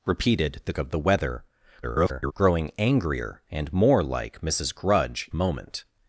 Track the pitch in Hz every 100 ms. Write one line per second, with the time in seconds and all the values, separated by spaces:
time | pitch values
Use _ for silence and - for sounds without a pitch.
0 | - 87 123 101 76 - - 85 67 80
1 | 78 98 69 60 - _ _ - 60 60
2 | - 65 69 - 95 85 78 - 107 135
3 | 80 65 55 50 _ 73 73 90 117 127
4 | 71 62 55 - 78 - - - 90 101
5 | 64 60 - 82 92 71 - - - _